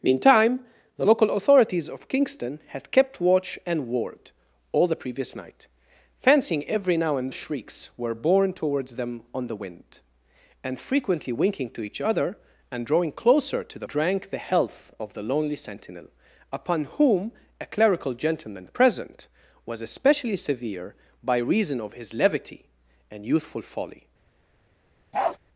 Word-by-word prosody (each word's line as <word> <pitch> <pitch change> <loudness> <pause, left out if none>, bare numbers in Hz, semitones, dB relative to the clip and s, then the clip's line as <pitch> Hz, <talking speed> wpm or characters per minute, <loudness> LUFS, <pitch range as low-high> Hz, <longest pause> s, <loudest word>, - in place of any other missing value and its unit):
Meantime 230 - +6 0.4
the - - -1
local 220 +1 +6
authorities 205 - +5
of - - -12
Kingston 155 - -1
had 135 -1 -11
kept 265 -5 +3
watch 185 +1 +2
and 165 -7 -2
ward 120 -1 -5 0.4
all 175 - +4
the 165 - -1
previous 130 -2 -5
night, - - -15 0.5
fancying 250 - +4
every 185 -5 0
now 160 -3 +1
and 130 0 -4
shrieks 130 -2 -3
were 120 -1 -3
borne 185 +10 +2
towards 140 -7 -3
them 120 -2 -6
on 130 -2 -4
the 115 - -6
wind, 95 -4 -13 0.6
and 130 -1 -5
frequently 190 - -1
winking 135 - -1
to 115 - -9
each 105 - -7
other, 215 -2 -1 0.3
and 120 -1 -5
drawing 160 +2 +1
closer 265 - +3
to - - -13
the - - -9
drank 180 +6 -1
the - - -6
health - - -1
of 105 -2 -9
the 105 - -9
lonely 150 +5 -1
sentinel, 95 -6 -7 0.5
upon 165 -4 -2
whom 220 - +2 0.3
a - - -8
clerical 190 - +2
gentleman 120 - -4
present 255 0 +2 0.4
was - - -7
especially 275 -7 +3
severe 115 - 0 0.3
by 125 -1 +1
reason 135 - +1
of 105 -1 -9
his 115 -4 -10
levity - - -1 0.4
and 105 0 -14
youthful 155 +6 -1
folly. - - -10
155 Hz, 145 wpm, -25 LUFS, 120-205 Hz, 0.6 s, Meantime